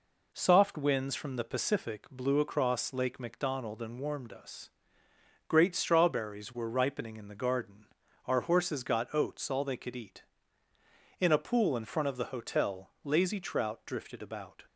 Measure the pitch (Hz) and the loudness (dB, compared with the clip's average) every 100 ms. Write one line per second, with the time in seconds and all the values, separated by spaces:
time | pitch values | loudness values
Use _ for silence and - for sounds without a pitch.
0 | _ _ _ - - 180 202 - 143 135 | _ _ _ -2 6 6 6 2 0 0
1 | 135 - 143 127 117 123 - - - 110 | -2 -6 -6 -4 -4 -4 -2 -2 -2 -8
2 | - 127 127 143 147 - 127 123 - 127 | -12 -4 0 2 2 0 0 0 -4 -2
3 | 127 - 120 - 135 135 117 110 113 120 | -4 -4 -10 -4 -4 -2 -6 -6 -8 -6
4 | 147 147 117 - - - - _ _ _ | -6 -6 -8 -14 -16 -18 -18 _ _ _
5 | _ _ _ _ _ 160 175 - - 165 | _ _ _ _ _ 6 6 2 2 4
6 | 170 127 107 104 104 120 113 123 135 143 | 4 2 -4 -8 -10 -6 -2 0 0 -2
7 | 117 110 104 104 127 127 107 101 - _ | -10 -10 -14 -4 -2 -2 -4 -18 -20 _
8 | _ _ - 127 110 175 170 143 123 117 | _ _ 0 0 4 2 2 -6 -2 -2
9 | 123 151 117 - - 135 139 127 127 123 | 0 0 0 -4 -4 -2 -2 -4 -6 -8
10 | 104 - _ _ _ _ _ _ _ _ | -12 -16 _ _ _ _ _ _ _ _
11 | _ _ 180 151 - 240 196 123 110 170 | _ _ 4 4 4 2 4 2 -2 0
12 | 143 123 120 127 - 160 113 92 95 _ | 0 -2 -4 -4 -2 0 0 -4 -14 _
13 | 143 156 185 196 - 139 110 113 - 123 | 0 2 2 -2 -2 -2 -2 -4 -6 -8
14 | - 113 104 107 95 - - | -6 -12 -8 -10 -10 -16 -20